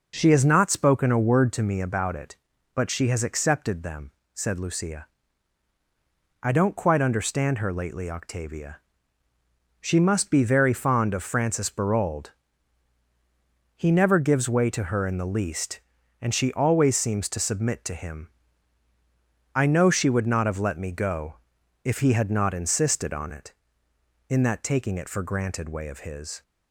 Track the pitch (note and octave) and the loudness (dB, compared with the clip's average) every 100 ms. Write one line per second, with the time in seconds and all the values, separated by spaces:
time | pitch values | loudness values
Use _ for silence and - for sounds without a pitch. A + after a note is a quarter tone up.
0 | _ - E3 D3+ C#3+ D#3+ G3 - C#3+ C#3 | _ 2 6 6 6 4 2 2 2 4
1 | B2+ A#2+ A2 B2+ B2+ - G#2+ G2 F#2 F#2+ | 2 2 4 4 4 2 -2 -2 -2 -2
2 | F#2 D#2+ - - _ _ _ - A#2+ - | -2 -6 -12 -20 _ _ _ -4 -4 0
3 | B2+ B2 A2 - D#3+ D3 - F2 E2+ D2+ | 0 0 -2 -2 0 0 -2 -6 -8 -10
4 | C#2+ _ _ - A2+ F2+ F2+ - E2+ D2+ | -14 _ _ -8 -6 -4 -6 -8 -8 -12
5 | - _ _ _ _ _ _ _ _ _ | -16 _ _ _ _ _ _ _ _ _
6 | _ _ _ _ B2+ C3+ G3 - F#3 D#3 | _ _ _ _ 0 2 2 2 2 4
7 | C3+ A2+ - C#3+ C#3 B2 G#2 F2+ F2 E2+ | 2 0 -2 -2 -2 0 -2 -4 -6 -8
8 | F2+ E2 - F2 D#2+ D#2 D2 D2+ _ _ | -8 -10 -10 -10 -10 -10 -12 -18 _ _
9 | _ _ _ _ _ _ _ _ - E3 | _ _ _ _ _ _ _ _ 0 4
10 | F3 G3+ - D3 A2+ C3 C3+ A#2+ C#3 B2 | 4 2 2 2 4 4 4 2 0 2
11 | G#2+ F#2+ - B2 A#2 - G2+ - G2+ A2 | 0 -2 -4 -2 -2 -4 -6 -4 0 0
12 | F#2 D2+ - _ _ _ _ _ _ _ | 0 -6 -12 _ _ _ _ _ _ _
13 | _ _ _ _ _ _ _ _ E3+ E3+ | _ _ _ _ _ _ _ _ 2 4
14 | F#3+ F#3+ C#3+ C#3 B2 A#2+ A#2+ A#2 F2 G#2 | 4 4 4 2 2 2 0 -2 -4 -2
15 | F#2+ F#2 F2+ G#2+ F2+ D#2+ - - _ _ | -2 -2 -2 -2 -4 -6 -10 -12 _ _
16 | _ _ A#2 - C3 - D3 E3 C#3+ A#2+ | _ _ -4 -2 -2 0 2 4 4 2
17 | A#2 G#2 - - - G2+ A2+ - - E2+ | -2 -4 -4 -6 -4 -2 -2 -4 -8 -10
18 | E2+ D#2 D#2 _ _ _ _ _ _ _ | -10 -12 -16 _ _ _ _ _ _ _
19 | _ _ _ _ _ C3 C#3+ D#3 F#3 - | _ _ _ _ _ 0 2 4 4 4
20 | C#3+ A#2+ A2+ A#2 A2 F#2+ G#2 D#2+ F#2 F2 | 2 2 2 2 0 0 -2 -2 -8 -2
21 | G2+ E2 D2+ - _ _ _ _ C3 A#2+ | -2 -2 -8 -14 _ _ _ _ -4 0
22 | C#3 A2+ G2+ G#2+ G2+ F2+ E2+ - D3+ - | 2 2 2 0 0 -2 -4 -2 0 -2
23 | E2 D2+ D2+ D2 - _ _ _ _ _ | -4 -6 -10 -14 -20 _ _ _ _ _
24 | _ _ _ C3 B2 G#2+ - C#3 A2+ F#2 | _ _ _ 0 2 -2 -2 -2 -2 -6
25 | - G#2 F2+ G2 F#2+ - D#2 D#2+ D2+ C#2+ | -6 -8 -4 -4 -4 -6 -8 -8 -8 -10
26 | F2 D2 D2+ - _ _ _ | -12 -12 -12 -16 _ _ _